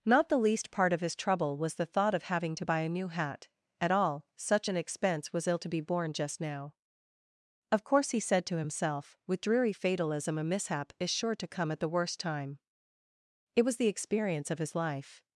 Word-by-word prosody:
Not 275 Hz, +8 st, +6 dB
the 295 Hz, -4 st, +5 dB
least 220 Hz, -1 st, +2 dB
part 185 Hz, -3 st, +4 dB
of 170 Hz, -, 0 dB
his 170 Hz, -2 st, -1 dB
trouble 160 Hz, -7 st, +1 dB
was 160 Hz, +1 st, -2 dB
the 175 Hz, -, -1 dB
thought 195 Hz, +5 st, +2 dB
of 175 Hz, -, -2 dB
having 170 Hz, -3 st, -2 dB
to -, -, -6 dB
buy 165 Hz, -1 st, +1 dB
a 160 Hz, -, -1 dB
new 185 Hz, +2 st, -3 dB
hat 160 Hz, -5 st, -4 dB, 0.3 s
at 170 Hz, +1 st, +2 dB
all; 155 Hz, -7 st, +2 dB
such 210 Hz, 0 st, +2 dB
an 200 Hz, -, 0 dB
expense 170 Hz, -1 st, -1 dB
was 170 Hz, 0 st, -2 dB
ill 175 Hz, -1 st, +2 dB
to 175 Hz, -, -7 dB
be 165 Hz, -1 st, -1 dB
borne 165 Hz, 0 st, -2 dB
just 150 Hz, +2 st, -3 dB
now. 145 Hz, -1 st, -6 dB, 1.0 s
Of 215 Hz, -1 st, +3 dB
course 280 Hz, 0 st, +4 dB
he 235 Hz, -, +1 dB
said 190 Hz, -4 st, +2 dB
to 175 Hz, -3 st, -1 dB
himself, 150 Hz, -2 st, -3 dB
with 185 Hz, 0 st, -2 dB
dreary 225 Hz, +1 st, +3 dB
fatalism 165 Hz, -5 st, -1 dB
a 155 Hz, -, -2 dB
mishap 160 Hz, -4 st, -2 dB
is 180 Hz, -2 st, 0 dB
sure 225 Hz, -1 st, +1 dB
to 180 Hz, -, -6 dB
come 170 Hz, -2 st, -3 dB
at 155 Hz, -, -4 dB
the 165 Hz, -1 st, -2 dB
worst 175 Hz, -1 st, 0 dB
time. 145 Hz, -5 st, -4 dB, 1.0 s
It 235 Hz, 0 st, +6 dB
was 260 Hz, -3 st, +1 dB
the 245 Hz, -3 st, +2 dB
experience 195 Hz, -6 st, 0 dB
of 165 Hz, -, -2 dB
his 155 Hz, 0 st, -4 dB
life. 155 Hz, -5 st, -4 dB
175 Hz, 215 wpm, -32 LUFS, 155-195 Hz, 1.0 s, Not